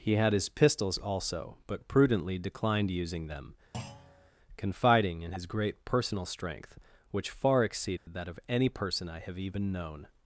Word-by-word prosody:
He 110 - +2
had 110 0 +4
his 100 -2 +2
pistols 105 -11 +4
also, 100 -2 -4
but - - -7
prudently 110 -9 +4
declined 105 +2 0
using 85 -2 -4
them, 70 -3 -11 1.0
confiding 100 -3 +4
in 85 +1 -9
his 95 -2 -7
great 105 +3 -3
personal 110 -6 0
strength, 90 - -8 0.3
which - - -3
far 135 -2 +4
exceeded 90 -5 -3
that 90 -1 -7
of 90 - -11
any 125 +1 +3
person 90 -4 -3
I 80 -1 -10
have 90 +2 -11
even 95 +1 -4
known. 80 -5 -8
95 Hz, 160 wpm, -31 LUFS, 90-110 Hz, 1.0 s, had